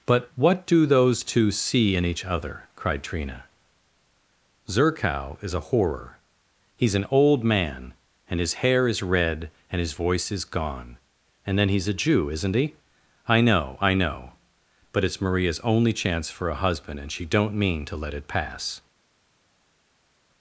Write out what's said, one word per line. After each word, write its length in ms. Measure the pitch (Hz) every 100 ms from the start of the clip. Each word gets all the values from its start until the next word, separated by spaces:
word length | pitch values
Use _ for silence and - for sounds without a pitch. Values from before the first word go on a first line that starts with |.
| -
"But 240 | 123 -
what 300 | - 151 185
DO 220 | - 170 151
those 360 | 135 127 117
two 280 | - 120 107
see 440 | 98 - 131 107
in 100 | 92
each 200 | 87 85
other?" 440 | 92 85 - - -
cried 280 | - 90 73
Trina. 400 | - 82 69 64 - _ _ _ _ _ _ _ _ _ _ _ -
"Zerkow 720 | 95 156 156 98 71 69 73
is 100 | 98
a 160 | 90 -
horror, 480 | 120 90 65 60 - _ _ _ _ _
he's 200 | _ 120
an 100 | 98 98
old 320 | 135 147 143
man, 500 | 113 104 80 65 64 - _ _ _
and 120 | 87
his 260 | 87 -
hair 220 | 131 127 123
is 160 | 104
red 480 | 92 90 85 78 80 _ _
and 100 | 90
his 140 | 85
voice 380 | 78 87 90 -
is 120 | 98
gone, 540 | - 87 78 65 62 60 _ _ _ _
and 140 | - 98
then 100 | 101
he's 180 | 98 90
a 60 |
Jew, 380 | 92 151 135 73
isn't 240 | 80 95
he?" 220 | 104 147 - _ _ _ _ -
"I 140 | 113
know, 360 | 120 95 69 65
I 140 | 98
know; 380 | 95 82 - 64 - _ _ _ _ _
but 120 | -
it's 180 | 92 -
Maria's 380 | 95 92 90 82
only 340 | 117 110 117
chance 380 | 107 98 82 80
for 180 | - 87
a 140 | 73
husband, 360 | 95 82 - 71
and 120 | 73
she 140 | -
don't 280 | 85 107 104
mean 320 | 104 98 82
to 100 | 71
let 200 | 80 78
it 120 | 73 -
pass. 540 | 95 73 - - - _ _ _ _ _ _ _ _ _ _ _ _ _ _ _ _